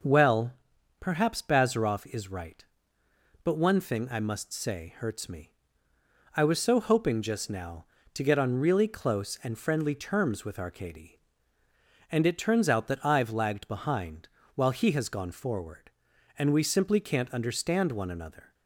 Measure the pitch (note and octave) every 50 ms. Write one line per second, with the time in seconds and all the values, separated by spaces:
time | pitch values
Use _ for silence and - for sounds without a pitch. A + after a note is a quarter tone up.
0 | - C#3 C#3 D3 D3 C3+ A2+ A2 A#2 A#2+ - _ _ _ _ _ _ _ _ _
1 | - F#3 E3+ D#3 A3 A3+ - - - - D3+ C3 C3 B2 - A#2+ A2 G#2+ G#2 G2
2 | - - - A2+ G2 F#2+ F#2+ F#2 E2+ E2 - - - _ _ _ _ _ _ _
3 | _ _ _ _ _ _ _ _ _ F3 D#3 D#3 E3 F#3 G3 F#3+ F#3+ - B2+ A2
4 | A#2 C3 B2 A2 G#2+ G#2 G#2 - - _ - - - B2 G2+ E2+ D#2+ E2+ - -
5 | B2 A2+ - - - - F2+ D#2 D#2 _ _ _ _ _ _ _ _ _ _ _
6 | _ _ _ _ _ _ - D#3+ D3+ D3+ E3 - - - B3 B3 - - A3 A3+
7 | A3+ D3+ A#2 A2 G#2 A2 G#2+ G2 - - G#2 F#2+ F2 E2+ E2+ D#2+ - _ _ _
8 | _ _ _ - C#3 C#3+ D3 C#3 C3+ B2+ B2 B2+ C#3+ E3+ F#3 G3 A3 G#3+ G#3+ -
9 | - B2 G#2+ G2+ G2 - - - - B2 A2+ - - - D#3 D#3 D#3 D3 C#3+ C3+
10 | - - - G#3 G3 C3+ G#2 - - G#2 G2 - F#2 F2+ - - G2 E2+ D#2+ -
11 | - - _ _ _ _ _ _ _ _ _ _ _ _ _ _ _ _ _ _
12 | _ _ - D#3 D#3+ E3+ F3 - - A3 A3+ A#3 G#3 D#3 A#2+ A2+ A2 - C3+ -
13 | - D3 D3+ C#3 B2 A2 A2 A2 A2 G#2+ G2+ G2+ - - A2 G2+ - D#3 C#3 A2
14 | F2+ D#2+ D#2 D#2+ - _ _ _ _ _ _ - C3 C3 B2+ - - A3 D3 D3
15 | A2 - - G#2 F#2 F2 - - - B2+ A2+ G2 E2+ D#2+ D#2 - _ - _ _
16 | _ _ _ _ _ _ _ - C#3+ D3 D3 D#3 D#3 - - G3 F#3+ F#3+ G#3 G#3
17 | G3+ - - C3 B2+ - - A#2+ A2+ A#2+ A2 - - - E3+ F#3+ F#3+ E3 A#2+ G#2
18 | F#2+ F2+ F2 E2 E2 D#2+ - - - _ _ _ _